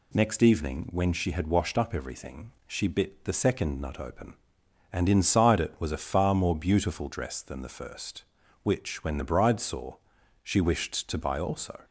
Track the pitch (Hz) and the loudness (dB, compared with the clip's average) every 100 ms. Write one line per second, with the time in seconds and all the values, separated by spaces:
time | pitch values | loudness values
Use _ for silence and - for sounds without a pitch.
0 | _ 104 107 - 117 98 71 65 - 87 | _ 0 0 6 6 6 0 -6 -4 0
1 | 90 85 95 80 80 87 87 - 113 82 | 0 0 -2 -4 2 0 2 -2 -2 -4
2 | 67 62 67 67 113 _ _ - 95 80 | -8 -12 -14 -14 -18 _ _ -4 -2 0
3 | 92 - - - 127 - 80 67 67 69 | -2 -4 -6 0 0 0 -2 -2 -8 -8
4 | 64 - - - _ _ _ _ _ 92 | -12 -12 -18 -18 _ _ _ _ _ 0
5 | 90 98 90 113 117 104 78 - 80 76 | 4 4 4 6 6 4 0 -4 -4 -4
6 | - 98 98 98 90 80 85 101 98 - | 0 2 4 4 2 0 2 2 2 -6
7 | 73 - 60 - - 69 62 - 62 - | -8 -6 -8 -10 -10 -10 -10 -10 -14 -12
8 | - - _ _ _ _ 107 95 - - | -14 -16 _ _ _ _ -2 -2 -2 -8
9 | 80 73 65 85 113 110 - 65 64 - | -4 -4 0 2 4 2 -4 -8 -10 -16
10 | _ _ _ _ - 101 85 78 - - | _ _ _ _ -2 2 2 0 -4 -8
11 | - 78 73 69 87 156 - - - | -6 -4 -2 -2 -4 -6 -10 -14 -18